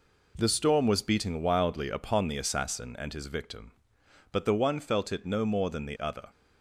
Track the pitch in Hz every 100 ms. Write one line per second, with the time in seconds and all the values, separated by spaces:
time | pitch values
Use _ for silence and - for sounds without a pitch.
0 | _ _ _ - 113 - 151 151 123 101
1 | - 107 98 82 85 90 90 76 71 -
2 | - 110 87 71 67 69 65 - 62 60
3 | 76 76 69 73 - 55 55 _ _ _
4 | _ - _ 101 - 104 131 147 - 107
5 | 95 92 87 104 110 104 92 78 71 73
6 | 76 - - _ _ _